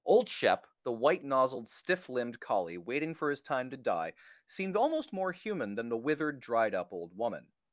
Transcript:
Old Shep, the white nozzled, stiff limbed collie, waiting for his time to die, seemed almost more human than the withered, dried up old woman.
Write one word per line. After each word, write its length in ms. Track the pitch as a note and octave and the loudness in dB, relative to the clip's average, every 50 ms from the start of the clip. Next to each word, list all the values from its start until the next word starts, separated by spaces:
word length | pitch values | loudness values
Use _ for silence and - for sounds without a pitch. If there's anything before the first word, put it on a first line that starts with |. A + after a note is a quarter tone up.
| _ | _
Old 260 | - F#3 A#3+ A#3 - | 6 6 6 6 2
Shep, 380 | - - C3 G2+ F#2 - - _ _ _ _ | -4 2 4 4 4 4 0 _ _ _ _
the 80 | B2+ | -6
white 320 | A#2 A2 A#2+ D3 F#3+ E3+ C#3+ | -2 4 4 4 4 4 0
nozzled, 440 | C#3 C3+ C3 C3 B2+ C3 B2 A2+ A2 | 0 4 4 4 2 0 -6 -8 -8
stiff 400 | - - - - F#3 F3+ - - | -8 -6 0 0 -2 -2 -2 -4
limbed 300 | B2+ B2 A#2+ A#2+ A2 - | -2 -2 -2 -2 -6 -10
collie, 380 | - - A#2 G2 F2+ E2 E2+ | -4 0 0 0 0 -2 -6
waiting 360 | F2+ E2+ A2 B2 C#3+ D#3 D#3+ D#3+ | -8 -6 -4 -4 -2 -4 -4 -4
for 160 | - D3+ D3 | -4 -2 -2
his 120 | C#3+ C#3 | -2 -4
time 280 | - - D3 C3 B2+ B2+ | -4 -4 -2 -2 -2 -4
to 80 | C3+ | -8
die, 360 | C3+ A#2 A#2 F#2+ E2 E2 E2 - _ - - - _ _ | -4 -2 0 0 0 -2 -4 -8 _ -20 -20 -20 _ _
seemed 300 | - - - F#3+ F#3+ F3+ | -10 -6 -4 -4 0 2
almost 360 | G#3 A#3+ D#4 D#4+ D#4 - - - | 2 2 2 2 -2 -4 -4 -4
more 180 | F#3+ F#3+ F#3 | -2 -2 -2
human 440 | F3 - - A3 G#3 E3 A#2 G2+ G2+ | -4 -6 -6 -6 -4 -2 -2 -2 -4
than 140 | A2 A#2 A#2 | -4 -4 -2
the 80 | A#2 | -4
withered, 420 | A2+ A#2 D3 D#3 D3 D#3 D3+ C#3+ C3 | -2 0 0 0 0 0 -4 -4 -8
dried 340 | B2 - A#2 A2+ A2+ G#2+ G2 | -6 0 2 2 2 2 2
up 200 | F#2 F2 - G2 | -2 -4 -4 -8
old 240 | F2 E2+ E2+ F2 | -10 -10 -10 -6
woman. 340 | F#2+ A#2 A#2 F#2 C#2 B1 _ _ _ _ _ | -4 -4 -4 -4 -6 -12 _ _ _ _ _